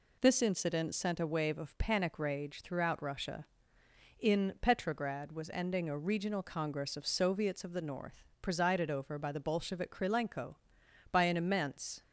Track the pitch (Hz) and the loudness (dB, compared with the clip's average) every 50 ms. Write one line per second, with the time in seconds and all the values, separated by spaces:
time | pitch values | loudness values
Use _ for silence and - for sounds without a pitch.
0 | _ _ - - - 262 254 - 247 214 180 - - 170 175 165 160 - - - | _ _ -6 6 6 6 6 6 2 2 0 0 0 0 0 0 -2 -2 -4 -2
1 | - 180 170 165 170 151 156 160 156 151 151 160 160 - - _ - - 220 202 | -2 -2 0 0 -2 0 2 2 2 0 0 -2 -6 -10 -2 _ 0 2 2 2
2 | 185 160 - - 156 147 143 143 147 143 - - - - 180 175 170 170 160 - | 2 0 -2 -2 -2 -2 0 -2 -4 -6 -8 -14 -10 -4 0 0 2 2 0 -2
3 | - 139 139 - - - - - 143 _ _ _ _ _ _ - _ _ - - | -2 -6 -4 -4 -6 -8 -8 -8 -10 _ _ _ _ _ _ -20 _ _ -20 -20
4 | - - - - - 220 202 202 196 190 - - - 247 240 - - 170 151 - | -20 -20 -12 0 4 4 4 4 4 0 -2 2 4 4 4 4 2 -4 -4 -2
5 | 147 139 139 143 147 147 156 160 156 165 - 180 175 180 185 185 170 156 143 147 | -2 -4 -2 -4 -8 -8 -8 -8 -8 -6 -4 -4 -2 0 0 0 0 0 -2 -2
6 | 151 185 214 214 190 214 214 196 180 - - 170 156 151 139 143 139 139 - 143 | 0 0 0 0 0 -2 -2 -2 -4 -4 -4 -2 -2 -2 -2 -2 -4 -4 -6 -6
7 | - - - - 185 185 190 190 214 196 180 - - 175 170 180 160 151 135 127 | -4 -4 0 2 2 2 4 2 0 0 -2 -4 -10 -6 -4 -4 -4 -2 -6 -6
8 | - - - - - - - _ - - 175 156 175 180 185 180 170 147 147 139 | -8 -12 -14 -18 -20 -20 -20 _ -4 -2 2 4 4 4 4 2 2 0 0 -2
9 | 135 - 151 147 151 147 143 151 139 156 156 170 - - 190 170 180 - - - | -2 -4 -6 -4 -4 -4 -4 -2 0 0 0 0 -2 -4 -4 -4 -6 -8 -4 -4
10 | 190 185 214 240 233 202 - - 123 - - _ _ _ _ _ _ - - - | -2 0 2 0 0 -2 -4 -6 -8 -8 -10 _ _ _ _ _ _ -20 -20 -20
11 | - - - 180 175 175 175 170 170 180 196 190 151 139 - - - - - - | -12 0 4 4 4 4 2 2 2 2 2 2 0 -2 -4 -8 -10 -10 -10 -12
12 | _ _ | _ _